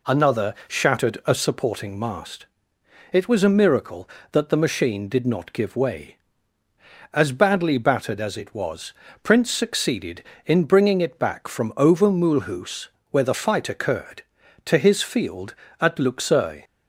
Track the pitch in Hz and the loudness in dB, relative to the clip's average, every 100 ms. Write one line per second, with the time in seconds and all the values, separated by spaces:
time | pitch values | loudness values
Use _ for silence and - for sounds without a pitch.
0 | - 135 147 113 104 - - - 151 123 | 0 2 2 2 -4 -6 -10 0 0 2
1 | 120 - - 123 - - 123 101 104 98 | 0 -2 -2 0 0 -2 -4 -4 -10 -8
2 | 117 90 90 - - _ _ _ _ _ | -8 -8 -12 -18 -20 _ _ _ _ _
3 | - 180 190 233 202 202 202 123 - 90 | -2 -2 2 2 4 6 4 4 -2 -14
4 | - - - 151 151 156 156 - 139 101 | -16 -20 -2 -2 0 0 0 0 -2 -2
5 | 101 131 123 104 - - 101 113 131 80 | -2 -2 0 -4 -6 -6 -6 -2 -4 -4
6 | - _ _ _ _ _ _ _ _ - | -14 _ _ _ _ _ _ _ _ -20
7 | - 151 151 127 196 196 170 135 143 120 | -6 0 0 2 2 2 0 0 2 0
8 | - 101 107 104 101 107 87 80 - _ | -4 -6 -6 -8 -12 -8 -8 -8 -16 _
9 | - - - 233 233 - 226 - - 107 | -20 -16 2 2 2 -4 -4 -4 -4 -4
10 | 85 87 - - - 170 147 190 202 190 | -8 -14 -18 -14 0 2 6 4 4 2
11 | 165 _ 110 87 - - 113 - 147 170 | -2 _ -4 -4 -12 -6 -6 2 4 4
12 | 208 185 170 147 101 90 101 - - _ | 2 2 2 0 -2 -10 -10 -14 -16 _
13 | _ 139 127 120 - 196 - 98 - 104 | _ 0 0 -2 -2 -2 -4 -6 -4 -4
14 | - - _ _ _ _ - 160 196 196 | -6 -20 _ _ _ _ 0 4 4 2
15 | - 247 131 92 101 - - _ 165 - | -2 -4 -4 -8 -14 -16 -20 _ -2 2
16 | 127 127 - 147 85 76 _ _ | -2 -2 0 2 0 -8 _ _